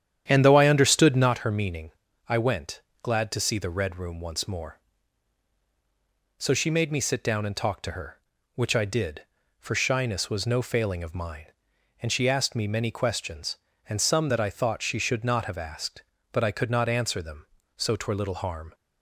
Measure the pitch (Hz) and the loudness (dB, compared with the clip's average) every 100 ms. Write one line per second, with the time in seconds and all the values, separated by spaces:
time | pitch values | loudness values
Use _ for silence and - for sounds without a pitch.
0 | _ _ - 139 135 143 147 143 135 - | _ _ 2 6 10 10 8 6 4 8
1 | 156 127 127 120 117 104 101 82 80 _ | 6 6 2 2 -2 -2 -2 -4 -12 _
2 | _ _ - 117 113 95 71 - _ _ | _ _ -4 0 0 -2 -6 -16 _ _
3 | - 113 110 107 - 107 95 87 95 87 | -2 -2 -2 -4 -2 -2 -2 -2 -4 -4
4 | 87 85 82 78 - 92 78 - _ _ | -8 -8 -8 -8 -6 -6 -8 -14 _ _
5 | _ _ _ _ _ _ _ _ _ _ | _ _ _ _ _ _ _ _ _ _
6 | _ _ _ _ - 131 165 165 156 147 | _ _ _ _ -2 0 2 0 0 -2
7 | - 127 127 107 104 101 110 95 - 92 | -2 -2 0 0 -2 -2 -4 -4 -8 -8
8 | 73 - _ _ _ - 120 120 101 120 | -12 -16 _ _ _ -4 0 0 0 -2
9 | 87 76 - _ _ _ - 113 - 131 | -2 -8 -20 _ _ _ -4 -2 2 2
10 | 127 95 - 104 117 123 120 120 107 90 | 0 -4 -4 -2 0 0 0 0 0 -2
11 | 82 90 85 78 78 _ _ _ _ _ | -6 -8 -8 -10 -18 _ _ _ _ _
12 | 117 - 127 135 - 120 104 110 117 - | -4 0 2 2 -2 -2 -2 -2 -2 0
13 | 120 - - 78 - - _ _ - 107 | -2 -2 -8 -10 -10 -10 _ _ -6 -2
14 | - 160 156 117 101 - 120 107 - 117 | 2 2 2 0 -2 0 -2 -2 -4 -4
15 | - 117 123 120 - 87 78 78 - - | -2 -2 0 -2 -2 -8 -10 -10 -10 -12
16 | _ _ _ - 113 - 113 120 117 120 | _ _ _ -2 -2 -2 -2 0 0 0
17 | 113 101 78 76 - _ _ - - 110 | -2 -4 -8 -14 -18 _ _ -6 -2 -2
18 | - 101 98 90 95 82 80 - _ _ | -2 -2 -2 -4 -6 -6 -14 -20 _ _